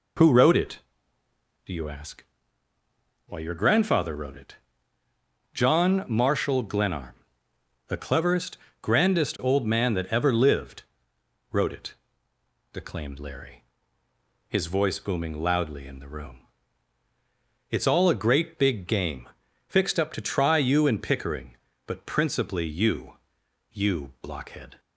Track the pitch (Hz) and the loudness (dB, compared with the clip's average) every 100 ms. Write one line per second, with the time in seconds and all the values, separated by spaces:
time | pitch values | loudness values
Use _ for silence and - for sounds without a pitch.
0 | _ - 165 123 147 113 73 - _ _ | _ 4 6 8 8 6 0 -10 _ _
1 | _ _ _ _ _ _ - 87 76 73 | _ _ _ _ _ _ -10 -6 -6 -8
2 | 73 - _ _ _ _ _ _ _ _ | -12 -16 _ _ _ _ _ _ _ _
3 | _ _ _ 85 80 82 110 220 214 110 | _ _ _ -8 -6 0 2 2 2 0
4 | 82 73 71 69 - - _ _ _ _ | 0 -6 -8 -12 -20 -20 _ _ _ _
5 | _ _ _ _ _ - 123 160 180 190 | _ _ _ _ _ -2 2 2 2 0
6 | - 113 127 139 - 131 104 104 101 78 | 0 0 2 0 -2 -2 -2 -2 0 -2
7 | 65 - _ _ _ _ _ _ _ 92 | -8 -18 _ _ _ _ _ _ _ -8
8 | - 143 175 180 - - - _ - 120 | 0 0 2 -2 -4 -14 -20 _ 0 2
9 | 185 175 143 - 127 139 113 113 123 98 | 4 2 -2 -2 0 0 2 0 0 0
10 | 92 117 139 117 135 92 - - _ _ | 0 0 2 4 4 2 -2 -18 _ _
11 | _ _ _ _ _ 101 90 - - - | _ _ _ _ _ -2 -2 -4 -14 -18
12 | _ _ _ _ _ _ _ - - 87 | _ _ _ _ _ _ _ -14 -10 -8
13 | 73 69 71 67 - - _ _ _ _ | -8 -8 -10 -12 -16 -20 _ _ _ _
14 | _ _ _ _ _ 101 82 95 101 85 | _ _ _ _ _ -4 0 2 2 0
15 | - 87 82 76 85 87 80 73 67 67 | -4 -2 -2 -2 0 0 0 -6 -12 -14
16 | 69 76 69 64 _ _ _ _ _ _ | -12 -12 -12 -16 _ _ _ _ _ _
17 | _ _ _ _ _ _ _ 107 135 151 | _ _ _ _ _ _ _ -2 2 4
18 | 185 117 110 139 - - 139 113 87 104 | 4 2 2 2 0 0 0 2 -2 0
19 | 87 67 - _ _ _ _ 185 190 - | 0 -4 -14 _ _ _ _ 0 0 -2
20 | 151 - - - 143 160 127 147 147 107 | -4 -6 -4 0 2 2 2 2 2 0
21 | - 131 90 71 64 - _ _ - 90 | -2 -2 -2 -6 -8 -20 _ _ -10 -10
22 | - - 156 - 104 92 82 78 110 76 | -4 -2 0 -2 -2 -2 -4 0 0 0
23 | - - _ _ _ _ _ 101 101 85 | -8 -20 _ _ _ _ _ -2 0 0
24 | 67 - 73 71 - 76 69 - _ | -6 -12 -10 -10 -12 -16 -18 -20 _